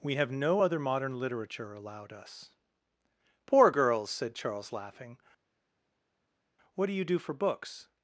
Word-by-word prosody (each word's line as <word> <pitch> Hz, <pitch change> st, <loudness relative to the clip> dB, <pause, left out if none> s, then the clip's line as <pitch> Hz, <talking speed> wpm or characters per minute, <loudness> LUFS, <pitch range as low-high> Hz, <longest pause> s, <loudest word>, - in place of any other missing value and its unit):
We 140 Hz, -2 st, -2 dB
have 145 Hz, -2 st, 0 dB
no 155 Hz, +9 st, +1 dB
other 175 Hz, -4 st, +2 dB
modern 135 Hz, -1 st, -3 dB
literature 115 Hz, -4 st, -7 dB
allowed 105 Hz, 0 st, -15 dB
us." -, -, -18 dB, 0.9 s
"Poor 275 Hz, -1 st, +8 dB
girls!" 120 Hz, -7 st, +1 dB
said 115 Hz, -, -5 dB
Charles, 100 Hz, -4 st, -7 dB
laughing; 120 Hz, +5 st, -13 dB, 1.6 s
"what 195 Hz, -, 0 dB
do 200 Hz, -, -5 dB
you 190 Hz, -1 st, -2 dB
do 180 Hz, 0 st, 0 dB
for -, -, -8 dB
books?" -, -, -5 dB
130 Hz, 140 wpm, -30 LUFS, 105-155 Hz, 1.6 s, Poor